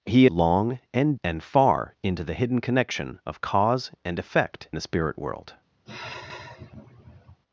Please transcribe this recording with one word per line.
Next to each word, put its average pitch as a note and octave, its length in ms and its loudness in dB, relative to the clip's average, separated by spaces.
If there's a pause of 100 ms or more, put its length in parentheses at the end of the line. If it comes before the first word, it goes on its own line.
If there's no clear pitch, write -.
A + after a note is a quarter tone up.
He B2+ 220 6
long F2+ 520 4 (120)
and C#3+ 320 2
and E2 180 -4
far G#2 600 2
into F2 220 -2
the D#2 100 -6
hidden A#2+ 260 0
connection A2+ 680 -2
of - 140 -10
cause A2+ 520 0 (120)
and F2 140 -4
effect - 560 -4
the D#2 60 -4
spirit D#2+ 360 -2
world. - 380 -10 (2000)